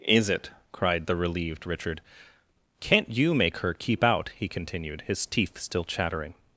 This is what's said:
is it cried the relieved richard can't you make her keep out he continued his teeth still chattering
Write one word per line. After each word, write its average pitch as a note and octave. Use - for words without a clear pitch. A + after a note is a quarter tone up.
is A2
it -
cried F2
the F2+
relieved F2
richard E2
can't -
you C#3
make F#2
her F2
keep -
out G2+
he G2
continued E2
his -
teeth -
still -
chattering E2